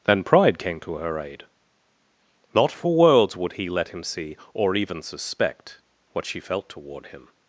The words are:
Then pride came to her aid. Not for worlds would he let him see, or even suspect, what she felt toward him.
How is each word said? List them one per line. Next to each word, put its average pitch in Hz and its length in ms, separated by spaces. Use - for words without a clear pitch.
Then 101 180
pride 151 340
came 85 240
to 85 140
her 80 240
aid. 71 240
Not 117 180
for 175 260
worlds 139 400
would 90 180
he 95 160
let 87 200
him 85 140
see, 78 320
or 98 220
even 92 260
suspect, - 760
what 82 140
she - 140
felt 95 280
toward 71 400
him. 64 220